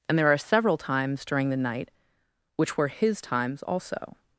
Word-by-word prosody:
And 160 +1 +4
there 150 -1 +6
are 145 - +6
several 215 +5 +3
times 135 -1 -2
during 135 -1 0
the 135 - -1
night 120 -3 -3 0.7
which 160 +1 0
were 145 -2 +2
his 220 +7 0
times 125 +3 -3
also. 180 0 -6
145 Hz, 180 wpm, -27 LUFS, 135-160 Hz, 0.7 s, there